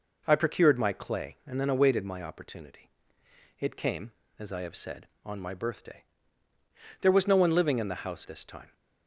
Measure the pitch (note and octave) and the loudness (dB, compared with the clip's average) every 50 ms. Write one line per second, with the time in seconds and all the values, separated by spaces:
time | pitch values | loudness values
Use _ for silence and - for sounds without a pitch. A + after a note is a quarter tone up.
0 | _ _ _ _ _ - D3+ D3 - D3+ - - F3 D3+ C3+ A#2+ A#2 G2+ F#2+ - | _ _ _ _ _ 2 4 4 4 -2 2 6 6 6 6 6 2 0 -2 -2
1 | - - A2+ F#2+ D2 C#2+ - _ _ C#3 B2+ C3+ C#3 C#3 C3+ C3 C#3+ C#3 B2 A2 | -6 -6 -4 -4 -4 -8 -12 _ _ -8 -6 -2 -2 0 2 4 4 4 4 2
2 | G2 G2 F#2 F2+ F2 D#2+ - - F2 - - F2+ D2+ C#2 - - _ _ _ _ | -2 -4 -6 -6 -8 -10 -10 -12 -16 -14 -14 -14 -14 -14 -18 -20 _ _ _ _
3 | _ _ _ _ _ _ _ - - _ _ _ C#3 C#3 - - - C#3 F#2+ D#2+ | _ _ _ _ _ _ _ -20 -20 _ _ _ -6 -6 -4 -2 -4 -4 -4 -4
4 | G2+ A2+ _ _ _ _ _ - A2 F#2+ F#2+ F2+ F2+ E2+ - - - - C#2+ - | -8 -12 _ _ _ _ _ -12 -8 -8 -6 -6 -6 -6 -6 -8 -8 -8 -10 -12
5 | - _ _ _ _ G#2+ G#2 G2+ F#2 F2+ G2 F2+ A2+ A#2 A2 - - - - - | -14 _ _ _ _ -10 -10 -8 -8 -8 -8 -4 -6 -6 -6 -8 -16 -18 -18 -18
6 | _ _ _ _ _ _ _ _ _ _ _ _ _ _ _ _ - - - _ | _ _ _ _ _ _ _ _ _ _ _ _ _ _ _ _ -20 -20 -14 _
7 | - F#3+ F#3 G3 F#3 G3+ G3 F#3+ F3+ E3+ D#3+ F3 F3 D#3 C3+ A#2+ A2 G2 F2+ - | 2 4 4 4 4 4 4 6 6 4 4 4 4 4 2 0 0 -2 -4 -4
8 | - F#2+ F2 - - - - - - - - - - - _ _ _ _ _ _ | -6 -6 -6 -6 -8 -10 -10 -12 -12 -12 -14 -16 -16 -18 _ _ _ _ _ _
9 | _ | _